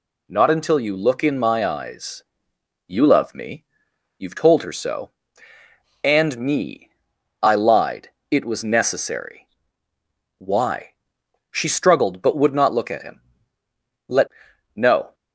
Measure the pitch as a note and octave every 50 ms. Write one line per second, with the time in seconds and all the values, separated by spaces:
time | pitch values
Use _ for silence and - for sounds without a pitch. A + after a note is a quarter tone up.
0 | _ _ _ _ _ _ F2 G2+ A#2 C3+ D#3+ D#3+ D3+ - D#3+ C#3+ A#2 G#2 G2 F#2+
1 | G2 A#2+ C3 - - D3+ C#3 C3 A#2+ A2+ A2+ A2+ G#2 F2+ D#2 C#2+ B1+ A#1+ B1 -
2 | - - - - _ _ _ _ _ _ _ _ _ _ _ _ _ _ F2+ G2+
3 | C#3+ D3 G#2+ D2+ C#2 - _ C#2 A#1 C2+ A2+ D#3+ _ _ _ _ _ _ _ _
4 | _ _ _ _ F#2+ F2+ - - - D#3+ E3 C#3 - E2+ - - - C#2 A1+ -
5 | - _ _ _ _ _ _ _ - - - - - _ _ _ _ _ _ _
6 | - C#3 D3 D#3 D#3+ D#3 B2+ A#2 A#2+ C#3 D3 C3+ F2 B1+ G1+ - _ _ _ _
7 | _ _ _ _ _ _ _ _ - G#2+ G#2+ G#2 G#2+ A2+ A2+ G2+ E2 C#2+ A#1+ A1
8 | - - _ _ _ _ C#3+ C#3 - A2+ A2 G#2 A2+ G#2+ A2+ A#2 G#2 - - -
9 | - - D2+ A1 G1+ G1+ G1+ - _ _ _ _ _ _ _ _ _ _ _ _
10 | _ _ _ _ _ _ _ _ F#2+ F#2+ G2 G#2+ B2 A2+ D2+ G1+ - - _ _
11 | _ _ _ _ _ _ _ _ _ _ - - - D#3 - - - F#3 F3 C#3+
12 | A#2 G2 F2+ F#2+ - C3 - D3+ C#3 D3 C3 C#3+ C#3 B2+ - A#2 A2 - - C#2
13 | C#2+ - - _ _ _ _ _ _ _ _ _ _ _ _ _ _ _ _ _
14 | _ - B2 C3 B2 - _ _ - _ _ _ _ _ _ G#2 A#2 B2 A2 D#2
15 | - - _ _ _ _